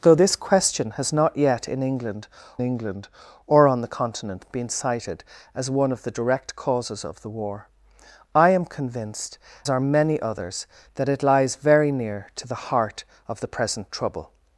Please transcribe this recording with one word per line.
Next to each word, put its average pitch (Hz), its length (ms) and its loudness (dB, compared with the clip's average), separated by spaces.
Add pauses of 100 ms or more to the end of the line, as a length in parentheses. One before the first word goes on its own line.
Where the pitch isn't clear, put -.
Though 165 140 8
this 180 240 4
question - 540 0
has - 200 -4
not 156 240 0
yet 135 320 0
in 131 160 -4
England 120 440 -6 (340)
England 110 460 -4 (380)
or 147 220 8
on 123 140 2
the 117 60 -6
Continent 110 640 -6
been 120 160 -6
cited 120 560 -6 (300)
as 131 160 -6
one 135 220 0
of 117 100 -6
the 120 80 -6
direct 120 460 -2
causes 123 480 -4
of - 180 -12
the 110 80 -12
war, 104 380 -8 (680)
I 165 160 8
am 185 160 2
convinced, 120 720 -8 (300)
are 131 120 2
many 151 400 2
others, 101 460 -6 (300)
that 139 120 0
it 139 140 0
lies 135 340 4
very 151 360 4
near 107 440 -6
to - 120 -14
the 120 60 -6
heart - 500 -2 (240)
of 117 120 -8
the 123 80 -6
present - 440 -6
trouble. - 380 -6 (280)